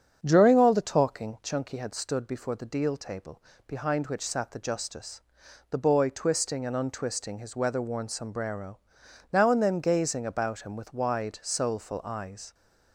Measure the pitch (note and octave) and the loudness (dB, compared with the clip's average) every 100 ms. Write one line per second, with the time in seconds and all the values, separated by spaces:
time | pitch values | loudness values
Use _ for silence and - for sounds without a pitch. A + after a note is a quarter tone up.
0 | _ _ D3 E3+ A3 B3+ B3 G#3 - D#3+ | _ _ 6 8 10 10 8 6 2 2
1 | C3+ - A2 A2 - C#3+ C3 B2 A#2+ - | 2 0 -10 -10 -6 -6 -6 -8 -8 -10
2 | - C3+ A#2 B2+ - A#2 A#2 C#3 D3 C#3 | -6 -6 -4 -8 -6 -8 -6 -2 -2 -4
3 | - F#2+ - - _ _ - C3 D3+ D3 | -10 -12 -12 -18 _ _ -12 -6 -2 -2
4 | C#3 B2+ - C3+ A#2 - - A2+ - - | -2 -6 -4 -6 -6 -8 -6 -6 -6 -12
5 | - - _ _ - - _ C#3+ D3+ C#3+ | -14 -18 _ _ -20 -20 _ 0 4 4
6 | C3+ - E3 D#3 - C#3 B2 B2+ C3 - | 2 0 -2 0 -2 -4 -4 -2 -4 -4
7 | B2 - - G#2 A#2 B2 B2 B2+ A#2 A#2 | -6 -6 -8 -12 -10 -2 -2 -2 -4 -6
8 | A2+ - A2+ A2 A2 G#2 F#2+ G#2+ _ _ | -6 -8 -8 -6 -4 -6 -10 -14 _ _
9 | - - _ F#3+ A3 A#3+ G#3 F#3 E3+ E3+ | -20 -20 _ 4 4 4 2 2 2 2
10 | D#3+ C3 A#2 A#2+ A2+ A2 G2+ G#2+ A2+ B2 | 0 -2 -4 -2 -4 -4 -10 -12 -10 -2
11 | B2 A#2 G#2+ - - - B2 A2 - G#2 | 0 0 -4 -8 -8 -2 0 -2 -6 -8
12 | - A2+ F#2+ G2+ - _ _ _ _ | -6 -8 -10 -12 -18 _ _ _ _